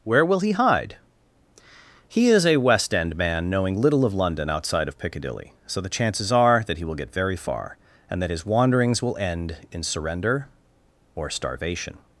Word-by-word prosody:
Where 115 +8 +5
will 195 +2 +2
he 210 +2 +1
hide? 250 +5 +2 1.1
He 235 +1 +3
is 210 -6 +6
a 160 -3 +6
West 125 -6 +3
End 80 -1 0
man, 85 0 -1
knowing 95 +1 -1
little 145 +1 +4
of 120 -5 +1
London 85 -6 -2
outside 75 0 -1
of - - -9
Piccadilly, - - -9
so - - -4
the 95 0 -7
chances 105 -1 -1
are 120 -1 +6
that 85 -5 -4
he 85 - -9
will 80 -1 -6
get 75 - -10
very 95 0 -2
far, 80 - -7 0.3
and 90 - -5
that 90 -1 -3
his 85 -1 -6
wanderings 120 +1 +3
will 120 - -2
end 85 -4 -5 0.2
in 85 -2 -10
surrender 85 - -2 0.7
or - - -6
starvation. 85 +2 -6
95 Hz, 180 wpm, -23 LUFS, 85-125 Hz, 1.1 s, is